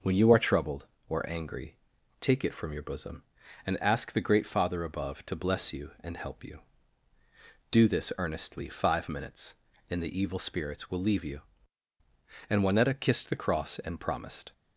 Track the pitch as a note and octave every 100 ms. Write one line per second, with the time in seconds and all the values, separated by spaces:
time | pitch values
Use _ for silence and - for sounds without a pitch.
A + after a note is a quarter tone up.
0 | F#2+ F#2+ A2 A2+ - F2+ D#2 C#2 - _
1 | _ D#2+ - E2 D#2 B1+ C2+ _ _ _
2 | _ _ - C3 - - E2 D2 C#2+ C#2
3 | - - _ _ - - - F#2+ G2+ A2+
4 | - A2+ F2+ G#2 - G#2 F2+ F2 E2 D#2
5 | C#2 C#2 - D#2 F2+ F#2 - C#2 C#2+ -
6 | E2 E2+ - - - - _ _ _ _
7 | _ _ _ - - - _ A#2 A2 F2+
8 | - - F2 D2+ - - F2 - F2+ E2
9 | - C#2+ C2 - - - _ _ _ F2
10 | E2 F#2+ G2 F#2 - F2+ D2 D2 - F#2
11 | G2 G2 D#2 C#2+ - _ _ _ _ _
12 | _ _ _ - - G#2 F#2+ G2+ B2+ C3+
13 | - - - - - D#2+ D2+ - - E2+
14 | - D#2 - - - _ _